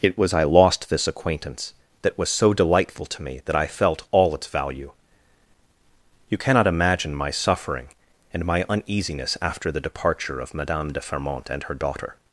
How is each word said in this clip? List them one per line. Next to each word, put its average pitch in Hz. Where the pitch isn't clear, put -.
It 95
was 92
I 80
lost 85
this -
acquaintance -
that -
was 87
so 107
delightful 90
to -
me 65
that 78
I 76
felt 87
all 92
its -
value. 69
You 104
cannot 123
imagine 85
my 71
suffering 71
and 85
my 85
uneasiness 98
after 85
the 76
departure -
of 64
Madame 76
de 69
Fermont 69
and 69
her -
daughter. 69